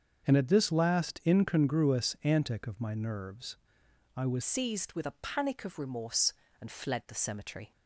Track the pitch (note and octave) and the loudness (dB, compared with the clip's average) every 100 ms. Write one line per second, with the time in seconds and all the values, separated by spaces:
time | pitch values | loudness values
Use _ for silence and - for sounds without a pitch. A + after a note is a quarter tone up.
0 | _ _ - C#3 C3 G3+ - D#3+ E3+ F3+ | _ _ 4 4 6 4 4 2 4 2
1 | D#3+ - E3 F#3+ G3 D#3+ C#3+ D#3 D3 B2+ | -2 -2 4 4 6 4 4 4 4 2
2 | - - D3 D#3 C#3+ A2 - G2+ A2+ G#2+ | 0 -2 2 2 0 -6 -8 -8 -6 -4
3 | A2+ G#2+ F#2+ G#2+ - - _ _ _ _ | -4 -4 -8 -12 -16 -16 _ _ _ _
4 | _ - C3 B2 - - B3 G#3 - E3+ | _ -4 -2 -2 -2 -4 -2 -4 -6 -6
5 | D3 - - - C#4 B3+ F#3+ - C#3 B2 | -8 -8 -6 -2 -2 -4 -10 -8 -6 -6
6 | A2+ - - - _ _ A2+ - - B2 | -4 -2 -2 -4 _ _ -14 -8 -4 -4
7 | - G#2 - G#2 - - - _ | -6 -8 -6 -6 -10 -12 -14 _